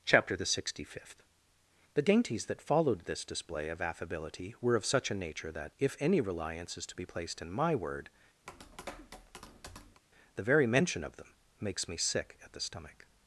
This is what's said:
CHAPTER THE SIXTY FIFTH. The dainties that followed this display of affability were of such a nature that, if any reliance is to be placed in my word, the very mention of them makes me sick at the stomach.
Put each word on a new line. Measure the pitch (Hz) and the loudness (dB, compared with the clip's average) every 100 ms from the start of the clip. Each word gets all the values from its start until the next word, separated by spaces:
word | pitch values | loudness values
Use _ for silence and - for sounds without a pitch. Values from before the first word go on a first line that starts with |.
CHAPTER | - 123 - | 8 6 6
THE | 95 95 | -2 0
SIXTY | - - - | -2 -4 -8
FIFTH. | - - - - _ _ _ _ _ _ _ | -10 -12 -16 -20 _ _ _ _ _ _ _
The | - | 2
dainties | 143 214 240 110 - | 6 6 4 -2 -4
that | 104 | -6
followed | - 147 151 92 | 4 4 6 2
this | 82 78 | -2 -6
display | - 78 - 76 78 | -6 -8 -6 -4 -4
of | 82 | -2
affability | 87 82 87 85 78 - 90 - | -4 -4 -6 -6 -6 -8 -12 -2
were | 123 | 2
of | 117 | 2
such | - 131 - | 4 0 0
a | |
nature | 101 85 - 82 | -4 -4 -8 -8
that, | 78 73 _ | -8 -10 _
if | 135 - | -2 0
any | 147 190 | 2 4
reliance | 101 85 80 82 87 - | 2 -2 -4 -6 -8 -10
is | - | -10
to | |
be | - | -10
placed | 90 90 85 - | -8 -8 -8 -8
in | 82 | -6
my | 101 165 | -2 0
word, | 143 80 71 - _ _ _ - - - - - - - - - - - - - - - - _ _ _ | 0 -2 -6 -10 _ _ _ -20 -18 -20 -16 -16 -16 -18 -20 -20 -20 -20 -20 -18 -18 -20 -20 _ _ _
the | - | -6
very | 101 151 123 | 4 6 6
mention | 127 175 - | 4 4 0
of | 71 | -6
them | - - _ _ _ | -10 -20 _ _ _
makes | 104 92 - | -4 -4 -6
me | |
sick | 85 - 101 - - | -2 0 0 -2 -16
at | - | -18
the | - | -10
stomach. | - - - - - _ | -8 -8 -14 -20 -20 _